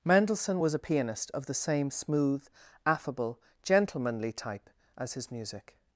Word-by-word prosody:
Mendelssohn 195 +1 +5
was 160 -2 +2
a - - +2
pianist 125 -9 -1
of 140 -2 -5
the 140 - -5
same 145 -1 +1
smooth, 140 -1 +1 0.4
affable, 125 -7 0 0.2
gentlemanly 125 - +2
type 105 -2 -8 0.3
as 125 0 -5
his 125 -1 -7
music. 110 -4 -10
140 Hz, 140 wpm, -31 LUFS, 120-160 Hz, 0.4 s, Mendelssohn